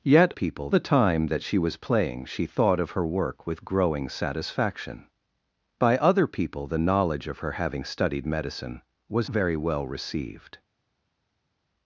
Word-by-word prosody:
Yet 160 +6 +8
people 70 -6 -5
the - - +5
time 80 -1 +3
that 75 -1 -2
she 100 - -1
was 85 -2 0
playing 65 +1 -1
she - - -3
thought 90 -1 +2
of 85 - -2
her 90 -3 -1
work 95 +4 -3
with 80 -1 -6
growing 80 -9 0
satisfaction. - - -4 0.7
By 120 0 +6
other 180 +2 +5
people 70 -6 -5
the 80 - -2
knowledge 85 -4 +1
of - - -7
her - - -4
having 70 -1 -4
studied 70 +1 -2
medicine 70 -5 -5 0.3
was 115 0 -1
very 90 -7 +1
well 75 -3 -2
received. 70 +1 -8
80 Hz, 150 wpm, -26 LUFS, 70-95 Hz, 0.7 s, Yet